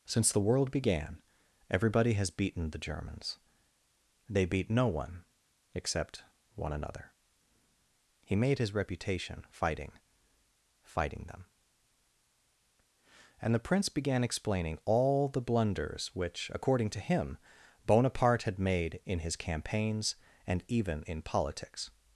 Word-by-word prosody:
Since 115 -2 +5
the 105 - +3
world 130 +6 +4
began 105 - 0 0.5
everybody 115 +1 +4
has 100 -3 +1
beaten 85 -3 -3
the - - -9
Germans. - - -7 0.9
They 100 -2 +3
beat 95 +3 0
no 125 +3 +5
one, 85 -1 -4 0.5
except - - -3 0.3
one 75 - -4
another. 75 -1 -9 1.1
He - - -1
made 130 +6 +3
his 110 -5 0
reputation 95 -2 -4
fighting - - -3 0.9
fighting - - -3
them." 95 -2 -16 2.0
And 115 +2 +3
the 115 - -2
prince 190 +2 +4
began 135 -4 +1
explaining 90 -9 -1
all 135 +6 +4
the 135 0 -1
blunders 115 -5 0
which, 90 -2 -4
according 125 -5 +2
to 105 - -6
him, 175 - -1 0.5
Bonaparte 120 +1 +5
had 95 - -3
made 90 -2 0
in 95 -4 -2
his 85 0 -3
campaigns 110 +7 -1 0.3
and 90 -1 -2
even 95 -11 -1
in 80 -2 -7
politics. - - -3
105 Hz, 120 wpm, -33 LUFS, 90-120 Hz, 2.0 s, Since